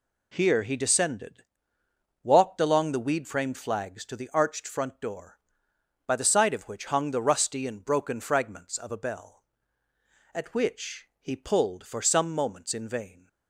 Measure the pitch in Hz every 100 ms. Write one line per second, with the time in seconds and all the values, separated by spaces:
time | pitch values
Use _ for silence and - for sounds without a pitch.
0 | _ _ _ - 185 120 104 135 123 -
1 | 170 110 - _ _ _ _ _ _ _
2 | _ _ 117 151 185 - 156 156 156 135
3 | 120 160 135 139 135 127 - 107 95 92
4 | - 120 127 156 156 - - - 135 _
5 | 120 95 87 _ _ _ _ _ _ _
6 | - 127 131 208 214 120 - 101 - 139
7 | 147 127 120 147 - 135 131 107 95 143
8 | - 117 - 143 113 87 - - 117 113
9 | 127 95 - _ _ _ _ _ _ _
10 | _ _ _ 175 156 233 247 - - -
11 | _ _ - 131 - 196 110 90 - 117
12 | - 165 165 156 135 90 - 117 113 123
13 | 98 90 92 _